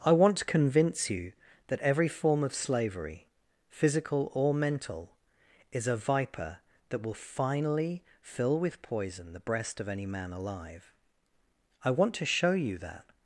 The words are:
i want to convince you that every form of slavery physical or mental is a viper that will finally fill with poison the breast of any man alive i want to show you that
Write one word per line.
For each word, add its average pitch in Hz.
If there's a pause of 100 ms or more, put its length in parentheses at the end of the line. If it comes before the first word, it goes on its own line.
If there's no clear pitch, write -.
i 160
want 185
to -
convince 156
you 90 (340)
that 127
every 143
form 147
of 135
slavery 92 (420)
physical 147
or 139
mental 143 (600)
is 117
a 123
viper 113 (320)
that 113
will 110
finally 151 (180)
fill 131
with 170
poison 92
the 87
breast 113
of 101
any 98
man 95
alive 90 (920)
i 131
want 175
to 160
show 175
you 120
that 85 (140)